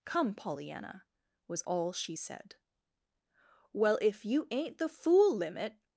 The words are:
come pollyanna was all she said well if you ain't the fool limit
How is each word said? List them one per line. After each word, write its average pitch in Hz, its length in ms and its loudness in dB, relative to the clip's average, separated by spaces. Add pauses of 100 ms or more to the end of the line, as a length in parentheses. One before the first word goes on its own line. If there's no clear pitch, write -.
come 277 300 0
pollyanna 147 720 -10 (420)
was 175 140 -6
all 175 300 -2
she 170 240 -8
said - 400 -12 (1160)
well 208 280 2
if 208 240 0
you 240 280 0
ain't 277 260 -4
the 320 100 -2
fool 349 480 6
limit 180 440 -6 (180)